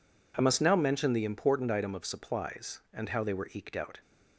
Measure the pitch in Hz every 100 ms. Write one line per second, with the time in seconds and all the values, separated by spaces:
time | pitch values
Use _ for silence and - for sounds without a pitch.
0 | _ _ _ - 131 - 156 196 143 139
1 | 143 120 107 104 143 135 127 104 101 98
2 | - - - 113 87 - - - _ -
3 | 110 120 107 95 - 104 - 92 76 -
4 | _ _ _